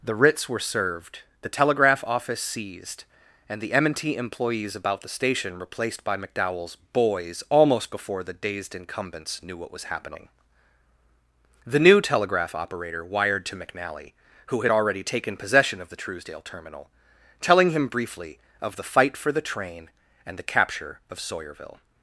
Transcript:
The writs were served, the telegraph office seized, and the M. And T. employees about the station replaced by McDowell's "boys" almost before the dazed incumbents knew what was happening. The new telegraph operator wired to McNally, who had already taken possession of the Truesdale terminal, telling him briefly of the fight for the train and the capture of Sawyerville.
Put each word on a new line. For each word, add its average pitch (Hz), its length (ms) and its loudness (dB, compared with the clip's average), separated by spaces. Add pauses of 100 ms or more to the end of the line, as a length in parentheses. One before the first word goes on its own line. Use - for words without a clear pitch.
The 113 120 -2
writs 139 340 6
were 117 100 -4
served, 90 600 -4 (240)
the 117 60 -8
telegraph 143 560 4
office 120 360 -4
seized, 95 600 -10 (440)
and 107 140 -6
the 113 100 -4
M. 139 140 6
And 151 100 2
T. 151 200 -4
employees 113 600 -4
about 98 260 -2
the - 80 -16
station 123 500 -2
replaced 113 440 -6
by 101 140 -2
McDowell's 92 580 -4 (160)
"boys" 95 580 0
almost 143 420 6
before 98 320 -6
the - 100 -8
dazed 101 400 -6
incumbents 90 680 -10
knew 87 120 -12
what 85 160 -12
was - 220 -10
happening. 76 360 -10 (1400)
The 131 120 2
new 196 220 10
telegraph 98 540 0
operator 85 500 -8
wired 101 420 0
to - 80 -8
McNally, 82 580 -12 (340)
who 120 140 -2
had 117 100 4
already 107 340 2
taken 113 320 -4
possession 104 460 4
of 87 80 -14
the - 80 -14
Truesdale 85 460 -10
terminal, 78 460 -14 (520)
telling 180 300 8
him 151 180 0
briefly 87 500 -8 (220)
of 101 160 -6
the 98 80 -8
fight 131 320 4
for 147 160 -2
the 151 80 0
train 87 500 -8 (340)
and 95 140 -10
the - 100 -8
capture - 520 2 (100)
of - 80 -12
Sawyerville. 76 600 -10 (240)